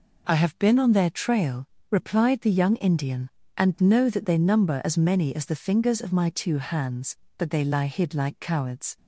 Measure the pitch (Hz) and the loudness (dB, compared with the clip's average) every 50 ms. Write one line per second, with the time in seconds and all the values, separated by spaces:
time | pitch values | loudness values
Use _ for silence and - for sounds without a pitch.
0 | _ _ _ _ _ - 165 151 170 160 - _ 202 208 233 262 269 240 214 202 | _ _ _ _ _ 0 2 2 2 0 0 _ 2 4 4 4 4 4 4 4
1 | 180 170 _ - - - 240 220 175 135 123 123 131 _ - - - _ 220 185 | 2 0 _ -4 -2 0 0 0 0 0 -2 -6 -10 _ -20 -20 -6 _ -2 -2
2 | - - - 220 226 247 269 240 - 226 185 185 180 196 226 - - 185 175 156 | -2 0 0 2 2 2 0 0 0 0 2 4 2 2 2 2 2 0 0 2
3 | 143 131 131 127 127 131 _ _ - - _ - 190 190 175 - 185 190 214 240 | 0 -4 -4 -6 -8 -10 _ _ -20 -12 _ 0 0 0 2 2 4 4 4 4
4 | 254 254 202 208 208 - 170 160 165 185 208 220 202 165 143 135 - 170 160 170 | 2 0 -2 -2 -2 0 0 2 2 2 2 2 2 0 -2 -2 -4 -2 0 0
5 | 160 170 190 190 165 139 - 156 143 - 160 - - - 190 220 226 240 233 214 | 2 2 2 0 0 -2 -4 -6 -6 -6 -8 -6 -4 -2 -2 0 0 0 -2 -2
6 | - 185 185 180 175 170 - - - 185 156 143 135 - 170 156 135 127 123 123 | -4 -2 -2 0 0 -2 -4 -4 -4 -2 -4 -4 -4 -4 -4 -4 -4 -4 -6 -8
7 | 131 - - _ - - _ - 170 147 - 156 143 143 147 143 143 143 - - | -8 -10 -12 _ -20 -20 _ -8 -6 -4 -2 -2 -2 0 0 -2 -2 -2 -2 -4
8 | 180 156 - 147 139 143 139 _ - - 170 151 131 127 123 - - - - _ | -4 -2 -2 -4 -4 -4 -6 _ -6 -4 -4 -4 -4 -4 -8 -10 -12 -14 -14 _
9 | _ | _